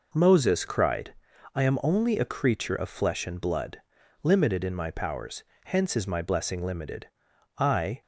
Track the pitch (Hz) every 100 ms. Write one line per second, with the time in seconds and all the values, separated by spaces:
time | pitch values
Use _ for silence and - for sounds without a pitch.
0 | _ 151 175 185 117 87 - - 82 53
1 | - - _ _ - 135 135 139 151 196
2 | 233 220 - - 135 110 - - 87 -
3 | 95 82 - 87 87 80 57 - _ _
4 | _ _ 151 196 127 92 92 90 82 -
5 | 82 67 55 - _ _ - 185 190 -
6 | 98 87 82 87 - 90 90 87 76 -
7 | - _ _ _ _ - 143 110 85 120